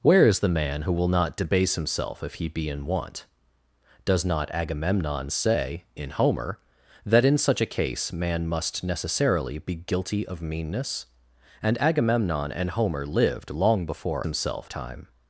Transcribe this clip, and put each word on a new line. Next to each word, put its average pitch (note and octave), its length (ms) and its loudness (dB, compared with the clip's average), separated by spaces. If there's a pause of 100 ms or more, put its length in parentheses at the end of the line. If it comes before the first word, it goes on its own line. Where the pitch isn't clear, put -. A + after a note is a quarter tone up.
Where F3 240 8
is G#2 140 6
the G2 100 2
man D2+ 340 0
who F2 80 0
will F2 160 2
not F2 300 2
debase F#2 380 2
himself - 480 -4
if D2 120 -8
he E2+ 120 -4
be D#2+ 220 -4
in C#2+ 160 -6
want? E2 400 -4 (800)
Does F2+ 220 2
not D#2+ 260 0
Agamemnon D#2 800 -2
say, D#2 540 0 (120)
in C#2+ 160 -8
Homer, F#2 480 0 (460)
that A2+ 180 6
in C#3+ 140 4
such - 240 2
a A2 60 0
case - 440 -2
man E2+ 360 -2
must E2 360 -2
necessarily F2 760 0
be F2 160 -4
guilty F#2 500 -2
of E2+ 160 -8
meanness? E2 640 -4 (560)
And A2+ 180 2
Agamemnon A2+ 720 2
and F2+ 200 -2
Homer D#2+ 340 0
lived D2+ 460 0
long F#2 340 2
before D#2 400 -4
himself - 480 -4
time! B1 420 -10 (220)